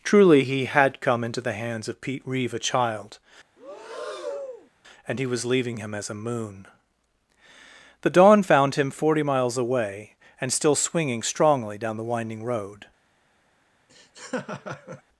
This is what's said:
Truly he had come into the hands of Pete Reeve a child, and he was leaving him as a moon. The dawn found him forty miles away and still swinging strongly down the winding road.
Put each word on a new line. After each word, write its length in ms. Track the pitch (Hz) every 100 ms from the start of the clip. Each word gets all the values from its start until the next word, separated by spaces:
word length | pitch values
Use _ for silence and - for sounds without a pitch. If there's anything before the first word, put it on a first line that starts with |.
Truly 400 | - 208 190 143
he 220 | 127 135
had 360 | 117 147 135 -
come 220 | - 120
into 180 | 117 117
the 120 | 120
hands 340 | 104 117 113 107
of 140 | 110
Pete 220 | - 131
Reeve 280 | 135 131 120
a 60 | 113
child, 600 | - 131 120 107 104 - _ - _ _ 508 427 453 539 - 571 587 554 539 466 311 _ - - -
and 100 | 120
he 80 | 131
was 200 | 123 120
leaving 320 | 127 123 110
him 160 | 104
as 160 | 104 98
a 40 |
moon. 520 | 104 113 120 107 95 98 _ _ _ _ _ _ _ _ - - - - _
The 80 | 170
dawn 320 | 175 196 208
found 340 | 185 147 139 139
him 140 | 139
forty 320 | - 156 156
miles 360 | 147 131 123 123
away 540 | 120 131 104 98 107 _ _ _
and 120 | 131
still 240 | - 156 143
swinging 460 | - 170 147 117
strongly 560 | - - 156 139 107 104
down 180 | 113 110
the 80 |
winding 400 | 113 117 113 110
road. 420 | 113 117 98 104 - _ _ _ _ _ _ _ _ _ _ - _ - - 247 - 190 - - - 151 _